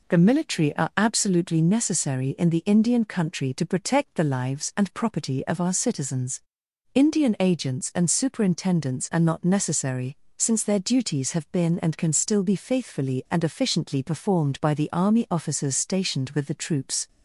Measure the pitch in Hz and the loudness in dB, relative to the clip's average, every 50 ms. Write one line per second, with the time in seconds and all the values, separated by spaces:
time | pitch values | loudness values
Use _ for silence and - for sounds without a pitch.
0 | _ _ 190 170 170 208 262 311 320 - - - 160 147 - - 165 - _ - | _ _ 4 6 6 6 6 4 0 -2 0 0 0 0 2 0 -2 0 _ 2
1 | 208 226 - - - 208 180 170 175 - 165 160 160 170 208 233 - - 185 - | 0 2 0 0 0 2 2 0 0 2 0 2 4 4 2 2 0 -2 -4 -2
2 | - 151 135 127 131 135 - - 175 170 160 165 - 208 208 220 208 233 247 240 | -2 -2 -2 -2 -2 -4 -2 0 2 2 2 2 2 4 4 4 4 4 2 2
3 | 220 - - 185 165 156 - - 139 131 127 - 170 - - 185 _ - 247 285 | 0 0 -2 -2 -2 -2 -2 -4 -4 -4 -2 -2 -4 -2 -2 -4 _ 0 0 0
4 | 277 _ _ - 165 143 135 127 127 131 139 147 - - _ - 208 180 _ - | 0 _ _ -2 0 0 0 0 -2 -4 -4 -4 -6 -6 _ -2 -2 -2 _ -4
5 | - 214 - 160 - - 131 131 - - 165 156 175 180 190 - - 247 - - | -4 -2 -2 -4 -4 -4 -4 -4 -2 -4 -2 -2 0 -2 0 0 -2 -2 -2 -2
6 | 143 131 139 127 123 131 - - _ _ _ _ _ _ _ _ _ _ _ 247 | -6 -4 -4 -4 -4 -4 -8 -12 _ _ _ _ _ _ _ _ _ _ _ 4
7 | 277 311 302 311 302 247 202 - 190 185 180 147 - 135 127 - - - _ 180 | 4 4 4 2 2 2 2 2 2 2 2 0 0 -4 -4 -4 -6 -6 _ 0
8 | 175 160 - - - 262 - - 220 185 170 - - 190 180 165 - 131 127 131 | 0 0 0 0 -2 -2 0 0 2 2 2 0 0 0 0 2 0 -2 -4 -4
9 | - - - 165 165 165 160 - - 175 190 202 - - 156 - - 135 127 127 | -6 -2 0 2 2 2 2 2 2 2 2 2 0 -2 -2 -2 -2 -2 -4 -4
10 | 127 131 147 _ - - _ - - - 226 220 - - 208 202 190 - 240 262 | -6 -6 -8 _ -20 -20 _ -4 0 0 0 0 2 0 0 0 0 2 0 0
11 | 226 - - 139 131 - - 170 151 _ - 185 170 165 170 180 - 160 151 - | 0 0 -2 -2 -2 -2 -4 -4 -6 _ -2 0 2 2 0 0 0 -2 -2 0
12 | - 160 151 - - - 220 208 185 202 202 165 - - 254 262 233 - - - | 0 0 0 0 0 0 0 0 2 2 0 -2 0 -2 -2 -2 -2 -4 -6 -4
13 | 139 131 131 131 - _ - 175 165 156 - - 262 - - 180 143 - - 139 | -2 -2 -2 -4 -4 _ -2 0 0 -2 -2 -2 -2 0 0 -2 -2 -2 -4 -4
14 | 131 - 160 - - 214 190 175 151 139 135 - - 151 151 139 151 - - 170 | -2 -2 -6 -4 -2 0 0 2 2 0 0 0 0 0 0 0 -2 -2 0 0
15 | 180 208 220 233 233 _ - 160 - - 143 - 156 139 131 - - - 190 185 | 2 2 2 2 0 _ -4 -4 -2 -4 -6 -4 -4 -2 -2 -4 -4 -2 -2 -2
16 | 185 - - 143 131 131 147 151 143 - 160 - - - 175 135 135 - - - | -2 -2 -2 -4 -4 -2 -4 -6 -4 -4 -8 -8 -4 -2 -2 -2 -2 -4 -6 -6
17 | - _ _ _ | -6 _ _ _